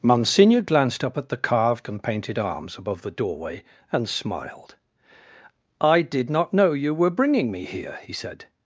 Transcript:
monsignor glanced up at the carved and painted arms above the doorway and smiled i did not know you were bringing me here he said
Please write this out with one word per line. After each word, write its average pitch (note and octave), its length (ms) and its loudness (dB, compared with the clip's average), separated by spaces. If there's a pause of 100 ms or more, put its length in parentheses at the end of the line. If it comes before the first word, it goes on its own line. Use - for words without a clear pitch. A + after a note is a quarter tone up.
monsignor G3 580 6
glanced C#3 420 0
up C3 120 -4
at C3+ 140 -6
the C3 80 -4
carved A#2 500 0
and G#2+ 140 -8
painted G#2+ 380 -4
arms D#2+ 360 -6
above G2 280 -6
the G2+ 80 -6
doorway E2 520 -6 (280)
and A#2 180 -2
smiled - 680 -10 (1040)
i D#3+ 220 6
did C3+ 260 -2
not D#3 280 -2
know F#3+ 180 4
you D3 220 -2
were F3 160 2
bringing A3 400 0
me F#2 140 -8
here - 360 -10
he - 120 -14
said - 320 -12 (200)